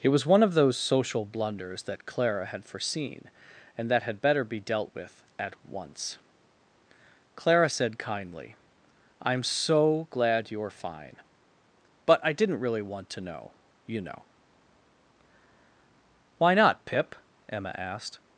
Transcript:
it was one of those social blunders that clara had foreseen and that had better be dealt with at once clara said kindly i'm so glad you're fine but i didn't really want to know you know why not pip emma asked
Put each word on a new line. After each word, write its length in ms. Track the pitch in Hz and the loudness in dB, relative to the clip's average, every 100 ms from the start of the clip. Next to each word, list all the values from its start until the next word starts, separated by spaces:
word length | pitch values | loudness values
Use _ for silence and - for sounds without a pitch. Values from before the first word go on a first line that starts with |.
it 80 | 135 | 4
was 160 | 139 | 4
one 160 | 135 202 | 6 6
of 120 | 214 | 6
those 220 | 165 139 123 | 6 4 2
social 480 | - 135 120 120 | 2 2 2 -4
blunders 580 | 104 110 107 101 92 92 | -4 -4 -4 -4 -10 -10
that 220 | - 101 | -10 -10
clara 420 | - - 120 101 98 | -8 -2 -2 -2 -6
had 180 | 104 | -10
foreseen 640 | - 98 - 160 143 - - _ - - - - | -12 -8 -6 -6 -8 -10 -18 _ -20 -20 -16 -8
and 120 | 117 | 0
that 120 | 120 | 0
had 200 | - 104 | 0 0
better 240 | 143 147 | 2 2
be 140 | 110 113 | 0 -6
dealt 320 | 101 110 101 | -2 -2 -2
with 160 | - 90 - _ - | -8 -14 -18 _ -10
at 160 | 101 - - | -10 -10 -12
once 520 | 98 78 71 - - _ _ _ _ _ _ _ _ _ _ _ | -12 -12 -10 -10 -12 _ _ _ _ _ _ _ _ _ _ _
clara 340 | - 170 170 160 | -4 2 4 4
said 300 | - 120 110 | 0 -2 -2
kindly 580 | - 104 92 82 58 - _ _ _ _ _ _ | -8 -8 -8 -14 -16 -20 _ _ _ _ _ _
i'm 220 | 123 127 | -2 0
so 640 | 120 - - 156 156 156 160 | -2 -4 2 4 4 2 -4
glad 420 | 127 117 113 104 | 0 2 2 -2
you're 180 | 107 104 | -8 -8
fine 480 | - 90 78 69 - _ _ _ _ _ _ _ _ | -8 -10 -10 -16 -20 _ _ _ _ _ _ _ _
but 160 | - 165 | 4 4
i 100 | 160 | 4
didn't 280 | 151 214 131 | 0 0 0
really 200 | 123 113 | 0 -2
want 280 | 101 98 95 | -4 -8 -10
to 100 | - | -12
know 300 | 90 76 55 _ _ _ | -10 -12 -14 _ _ _
you 160 | - 113 | -8 -8
know 220 | 82 - - _ _ _ _ _ _ _ _ _ _ _ _ _ _ _ _ _ _ _ _ _ | -6 -12 -18 _ _ _ _ _ _ _ _ _ _ _ _ _ _ _ _ _ _ _ _ _
why 160 | 165 | 4
not 320 | 190 214 - | 6 6 4
pip 300 | - 127 - - _ _ - | -2 -2 -2 -10 _ _ -10
emma 260 | 104 95 - | -8 -6 -8
asked 420 | 92 104 - - _ | -8 -8 -12 -16 _